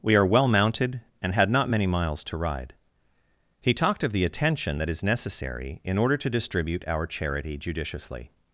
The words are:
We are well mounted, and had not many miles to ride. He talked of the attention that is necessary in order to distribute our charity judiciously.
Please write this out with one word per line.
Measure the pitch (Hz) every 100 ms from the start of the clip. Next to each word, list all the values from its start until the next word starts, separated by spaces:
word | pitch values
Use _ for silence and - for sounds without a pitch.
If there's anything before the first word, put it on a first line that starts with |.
We | 110
are | 107
well | 95 117 135
mounted, | 104 107 - 127 127 - _
and | 95
had | 101 98
not | 131 127
many | 110
miles | 95 87 82 73
to | - 80
ride. | 82 69 64 - _ _ _ _ _ _ _ _
He | 131
talked | 117 165 208
of | 139
the | 101
attention | 87 - 151 156 - 73
that | 80
is | 82
necessary | 98 117 101 - 65 62 65 78
in | 90 95
order | 123 143
to | 135
distribute | 117 - 92 80 87 -
our | 80 82
charity | - 76 71 73 73
judiciously. | 87 78 73 71 - 62 62 _ _